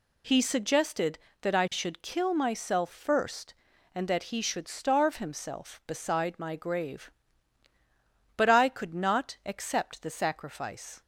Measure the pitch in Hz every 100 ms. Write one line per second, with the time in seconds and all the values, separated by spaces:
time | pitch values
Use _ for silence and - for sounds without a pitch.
0 | _ _ - 262 247 254 202 285 302 -
1 | 160 156 _ _ 202 190 185 - 175 165
2 | - 339 370 339 254 220 - 185 175 -
3 | - 294 - - - _ _ _ _ -
4 | 185 180 - 233 214 - 165 - - 269
5 | 302 - 180 151 - - - - - 156
6 | - 165 170 170 165 160 170 175 151 135
7 | - _ _ _ _ _ _ _ _ _
8 | _ _ _ - 220 233 262 - 180 170
9 | 190 220 - - - 196 - 254 - -
10 | 160 - 165 - 147 - 117 98 - -